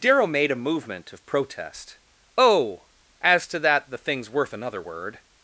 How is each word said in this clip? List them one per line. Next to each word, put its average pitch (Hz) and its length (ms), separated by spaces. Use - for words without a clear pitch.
Darrow 254 240
made 147 240
a 135 60
movement 120 580
of - 140
protest. - 720
"Oh, 175 520
as 175 280
to 170 100
that 147 320
the 123 80
thing's 127 320
worth 135 200
another 107 300
word." 85 400